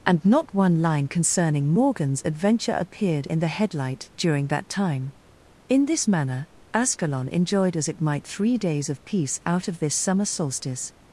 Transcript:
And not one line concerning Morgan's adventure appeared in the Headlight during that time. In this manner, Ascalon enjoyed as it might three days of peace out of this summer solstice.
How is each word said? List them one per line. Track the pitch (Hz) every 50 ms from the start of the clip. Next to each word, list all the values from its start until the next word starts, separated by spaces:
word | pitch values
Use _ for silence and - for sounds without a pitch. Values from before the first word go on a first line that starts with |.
| -
And | 202 180 160 -
not | 190 233 311 320 - -
one | 196 196 185 170 160
line | 165 165 156 147 143
concerning | 139 - 175 165 - - 190 170 160 147 143 143 147
Morgan's | 160 220 262 285 254 - 156 135 135 131 -
adventure | - 156 156 185 202 233 220 - - - -
appeared | 180 - - - 214 185 160 143 139
in | - 160 160
the | 170 165
Headlight | 147 - 220 208 - 147 135 131 135 - - - -
during | - - 170 147 143 143
that | 139 151 143 190 -
time. | - 190 202 180 143 131 131 139 - - _ - - - _ - - - _ -
In | 254 269 285
this | 277 330 302 -
manner, | 220 190 160 143 131 127 127 151 - - - - -
Ascalon | - 220 247 254 - - 180 151 139 131 127 131
enjoyed | - 175 180 - 202 196 190 185 175
as | 165 147 -
it | - -
might | 156 151 147 143 -
three | - - - 202 233 247
days | 220 208 175 151 147 139 -
of | 143 - -
peace | - - 196 147 131 - - -
out | 170 175 185 - -
of | 170 165
this | 160 147 -
summer | - - 202 185 190 208
solstice. | - - - 170 135 135 - - 139 127 - - - - - - -